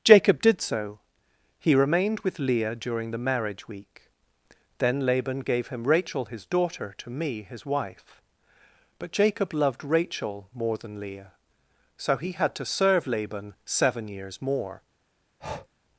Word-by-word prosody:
Jacob 205 -3 +10
did 225 -5 +6
so: 105 -1 -3 0.6
he 155 - +4
remained 175 +11 +3
with 190 -4 -3
Leah 120 -5 0
during 115 -1 -4
the 115 - -4
marriage 120 -7 -2
week. 100 -2 -15 0.7
Then 130 +2 +1
Laban 130 +1 0
gave 120 -2 -1
him 120 -1 -7
Rachel 155 -3 +2
his 115 -5 -11
daughter 175 - -1
to - - -11
me 125 -5 -4
his 115 +4 -13
wife, 145 0 -5 0.8
but 175 - -10
Jacob 200 -1 +2
loved 145 -4 0
Rachel 140 - -1
more 115 -2 -2
than 105 -2 -12
Leah. 100 -1 -11 0.6
So - - +1
he 180 +4 -5
had - - 0
to - - -6
serve 195 -5 +3
Laban 105 -4 -4
seven 115 -3 +1
years 95 -2 -10
more. 135 0 -3
125 Hz, 145 wpm, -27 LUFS, 110-160 Hz, 0.8 s, Jacob